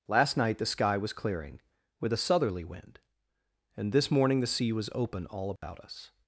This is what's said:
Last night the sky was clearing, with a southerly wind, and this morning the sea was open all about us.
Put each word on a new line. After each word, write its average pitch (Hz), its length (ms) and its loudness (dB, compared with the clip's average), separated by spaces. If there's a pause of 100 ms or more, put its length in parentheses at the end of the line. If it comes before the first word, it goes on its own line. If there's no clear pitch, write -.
Last 117 280 4
night 113 220 2
the - 80 -2
sky 104 320 2
was 101 160 -2
clearing, 85 480 -6 (380)
with 117 120 -2
a 113 60 0
southerly 110 460 0
wind, - 360 -14 (760)
and 104 160 -2
this 143 180 4
morning 135 300 6
the 123 80 0
sea 117 240 0
was 110 220 -2
open 107 340 -4
all 98 220 -6
about 85 320 -10
us. - 300 -18 (160)